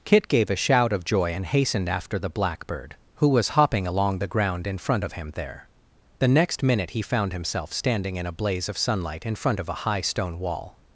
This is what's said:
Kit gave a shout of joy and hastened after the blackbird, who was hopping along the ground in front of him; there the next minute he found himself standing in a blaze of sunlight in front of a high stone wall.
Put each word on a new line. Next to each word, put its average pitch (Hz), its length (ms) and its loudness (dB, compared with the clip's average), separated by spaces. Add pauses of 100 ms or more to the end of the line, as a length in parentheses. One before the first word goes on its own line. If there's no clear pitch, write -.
Kit - 240 6
gave 110 220 4
a 101 60 2
shout 123 360 4
of 92 140 -2
joy 90 260 2
and 87 140 -4
hastened 120 420 0
after 90 320 -4
the 87 100 -4
blackbird, 80 680 -6 (200)
who 147 140 4
was 127 200 4
hopping 113 380 4
along 95 320 0
the 98 80 -2
ground 92 400 -2
in 98 100 -4
front 107 260 -2
of 90 100 -6
him; 78 220 -10
there - 340 -10 (500)
the 131 80 4
next 147 340 4
minute 117 300 0
he 113 100 -4
found 101 320 -2
himself 85 380 -6
standing 98 440 -2
in 87 100 -4
a 87 60 -4
blaze 92 380 -2
of 101 80 -6
sunlight 85 480 -2
in 113 100 -2
front 113 240 -2
of 87 100 -6
a - 160 -8
high 104 160 0
stone 90 360 -4
wall. 90 420 -6 (160)